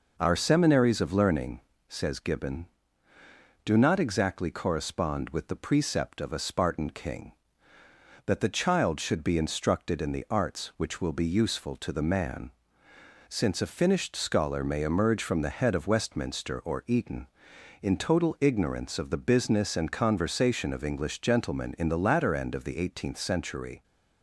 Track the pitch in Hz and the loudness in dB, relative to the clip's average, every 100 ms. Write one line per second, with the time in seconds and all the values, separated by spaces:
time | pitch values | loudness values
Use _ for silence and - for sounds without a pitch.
0 | _ _ 85 87 - 160 165 139 123 107 | _ _ 2 2 4 6 8 8 6 4
1 | 80 98 101 76 64 58 _ _ _ - | 2 4 4 2 -2 -10 _ _ _ -6
2 | 80 65 - 76 69 69 90 _ _ _ | -4 -4 -4 -4 -4 -6 -10 _ _ _
3 | _ - - - _ _ - 110 139 190 | _ -20 -20 -20 _ _ 2 6 6 4
4 | 139 98 95 - 85 - 98 82 - - | 0 0 0 0 -6 -2 -2 -2 -4 -4
5 | 82 73 64 78 - - - 147 - - | -2 -2 -4 -6 -6 -10 0 0 0 -4
6 | 69 - 65 73 - - 87 76 76 - | -4 -6 -8 -6 -4 0 0 0 -6 -6
7 | 80 58 - _ _ _ _ - - _ | -10 -8 -14 _ _ _ _ -20 -20 _
8 | - - - 98 110 - - 180 101 73 | -20 -12 -2 0 0 0 2 4 2 0
9 | - 92 85 82 78 - - 90 - 80 | -4 -2 2 2 0 0 0 0 -2 -4
10 | 76 69 - 107 85 - - - 78 - | -2 -4 -2 -2 -2 -6 -14 -6 -6 -2
11 | 87 78 85 95 110 - - 65 - 73 | -4 0 0 2 0 -2 -8 -8 -6 -2
12 | 76 95 73 - 62 _ _ _ _ - | 0 0 -2 -6 -12 _ _ _ _ -20
13 | - - - - 113 87 92 - 180 190 | -20 -20 -12 -2 0 0 -4 0 2 2
14 | - - - 95 76 69 69 73 78 85 | -2 -8 -2 0 0 -2 -2 -2 0 2
15 | 110 110 - 87 76 - 127 92 73 110 | 2 0 0 -2 -2 0 0 0 0 0
16 | - - 65 - - 64 82 67 - 120 | 0 -6 -6 -6 -8 -8 -4 -6 0 -2
17 | - 65 67 _ - - - - 101 92 | -2 -10 -10 _ -20 -20 -20 -6 0 0
18 | - 165 165 - 139 113 76 64 62 - | 2 2 2 2 2 2 0 -2 -6 -6
19 | 69 76 65 123 - 107 101 90 78 - | -4 -2 4 4 4 2 2 -2 -2 0
20 | 113 101 80 - 127 117 73 67 73 71 | 2 2 0 2 0 0 -4 -4 -4 -4
21 | 73 - - 120 - 69 62 - 85 82 | -4 -4 0 0 0 -4 -4 -2 0 2
22 | 98 160 123 73 64 65 67 65 90 - | 2 2 0 -2 -4 -6 -6 -4 -6 -4
23 | 73 69 - 90 - 71 64 65 _ _ | -8 -6 -2 -2 -2 -8 -10 -14 _ _
24 | _ _ | _ _